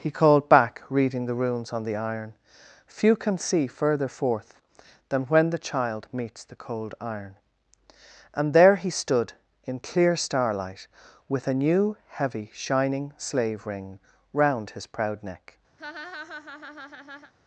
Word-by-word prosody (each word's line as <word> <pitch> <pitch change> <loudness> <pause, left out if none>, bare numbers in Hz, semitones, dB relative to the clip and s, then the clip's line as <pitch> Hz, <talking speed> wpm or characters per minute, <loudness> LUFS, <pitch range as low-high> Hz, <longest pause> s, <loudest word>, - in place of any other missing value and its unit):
'He 155 - -3
called 150 -1 +5
back, 130 -6 +7
reading 130 -2 0
the 120 0 -3
runes 120 -2 -3
on 115 -2 -5
the 110 -1 -4
iron: 110 0 -6 0.5
"Few 220 +2 +3
can 210 -3 -2
see 165 -5 0
Further 150 +2 -1
forth 120 -4 -4 0.5
Than 135 -1 -1
when 160 +4 +4
the 170 - -3
child 120 -8 -4
Meets 120 -3 -8
the - - -20
Cold 110 -4 -9
Iron." 105 -3 -9 1.0
And 145 0 -2
there 185 +4 +10
he 190 0 -4
stood, 120 - -1 0.3
in 130 0 -7
clear 175 +5 +2
starlight, 105 - -3 0.4
with 135 -1 -3
a 135 - +1
new, 180 +10 +2
heavy, 115 -7 -5
shining 135 +1 -2
slave 110 -8 -3
ring 95 -1 -10 0.3
round 140 -7 +1
his 100 - -12
proud 105 -2 -5
neck. 90 -3 -15
130 Hz, 135 wpm, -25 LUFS, 110-150 Hz, 1.0 s, there